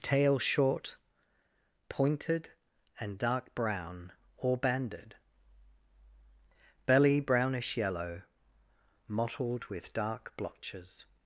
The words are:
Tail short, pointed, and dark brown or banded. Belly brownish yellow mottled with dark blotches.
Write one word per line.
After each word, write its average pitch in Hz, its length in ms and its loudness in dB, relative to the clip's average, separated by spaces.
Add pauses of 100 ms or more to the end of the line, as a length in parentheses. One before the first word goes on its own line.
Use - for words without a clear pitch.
Tail 139 380 2
short, - 580 0 (880)
pointed, 151 640 0 (500)
and 101 200 -6
dark 123 340 -2
brown 90 580 -4 (240)
or 127 220 0
banded. 123 580 -4 (1700)
Belly 143 320 8
brownish 131 580 0
yellow 87 460 -2 (840)
mottled 120 580 -4
with - 280 -10
dark 110 440 -6
blotches. - 680 -12 (200)